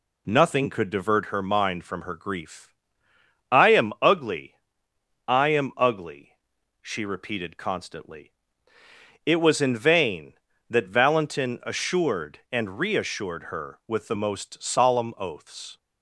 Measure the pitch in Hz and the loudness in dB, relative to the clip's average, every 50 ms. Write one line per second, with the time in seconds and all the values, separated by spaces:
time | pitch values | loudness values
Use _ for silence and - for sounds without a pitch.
0 | _ _ _ _ _ 92 104 135 165 - - 127 104 104 - - 110 92 104 98 | _ _ _ _ _ 2 4 4 4 4 4 -2 -2 -2 -2 -4 -4 -2 -2 -4
1 | 87 107 107 107 95 - - 101 98 95 104 104 101 95 90 87 85 - 95 87 | 0 2 2 2 0 -2 -6 -6 -2 0 0 2 2 0 -2 -6 -8 -10 -10 -10
2 | - 90 85 80 - 98 98 90 80 - - - - _ _ _ _ _ _ _ | -8 -10 -12 -10 -8 -8 -8 -8 -8 -14 -20 -20 -20 _ _ _ _ _ _ _
3 | _ _ _ _ _ _ _ _ _ _ 123 135 175 214 226 185 123 107 - _ | _ _ _ _ _ _ _ _ _ _ 4 6 6 8 6 4 4 0 -4 _
4 | - 160 196 170 135 110 92 76 67 67 _ _ _ _ _ _ _ _ _ _ | 4 4 4 4 0 -6 -6 -8 -8 -16 _ _ _ _ _ _ _ _ _ _
5 | _ _ _ _ _ - 123 131 143 151 156 147 139 127 - - 127 123 113 98 | _ _ _ _ _ 0 2 2 4 2 2 0 -2 -4 -2 2 2 2 2 -2
6 | 85 80 73 71 - _ _ _ _ _ _ _ _ _ _ _ _ - - 123 | -12 -14 -16 -16 -20 _ _ _ _ _ _ _ _ _ _ _ _ -10 -8 -8
7 | 107 101 98 90 - - 107 95 87 85 - - - 104 95 92 - - - 82 | -6 -6 -8 -8 -8 -8 -8 -8 -8 -10 -12 -8 -6 -6 -6 -6 -8 -12 -16 -16
8 | - - 80 76 - _ _ _ _ _ _ _ _ _ _ _ _ - - - | -16 -16 -20 -20 -20 _ _ _ _ _ _ _ _ _ _ _ _ -20 -20 -20
9 | - - _ _ _ 147 165 170 165 160 143 - 147 131 123 110 110 156 165 170 | -20 -20 _ _ _ 0 2 4 4 4 4 4 0 0 0 2 4 4 4 4
10 | 147 113 95 80 73 67 _ _ _ _ _ _ _ _ 110 120 101 92 98 120 | 4 0 -2 -6 -12 -18 _ _ _ _ _ _ _ _ 0 0 0 2 4 4
11 | 127 143 156 160 151 147 - 151 135 123 120 - - 117 107 - - - - 180 | 6 6 4 2 0 -2 -4 -4 -4 -4 -4 -6 -8 -8 -6 -4 -4 -2 -2 0
12 | 170 143 107 87 78 73 - - _ _ 127 120 113 92 92 113 170 214 208 127 | 0 0 -2 -2 -6 -10 -14 -20 _ _ -4 -4 -4 -4 -6 -6 -4 -2 -2 -2
13 | 95 - - - 107 90 85 80 - - - 82 76 71 71 _ _ - 113 107 | -2 -4 -6 -6 -6 -8 -8 -10 -10 -10 -10 -10 -10 -12 -16 _ _ -4 -4 -4
14 | - - 117 104 107 104 101 95 - _ - - - - - 120 123 127 123 123 | -4 -4 -4 -2 -2 -4 -4 -6 -10 _ -16 -12 -10 -4 2 2 4 4 4 0
15 | 117 117 - - 98 87 76 71 _ - - - - - - _ _ _ _ _ | -2 -4 -8 -8 -10 -10 -10 -12 _ -20 -20 -18 -18 -18 -20 _ _ _ _ _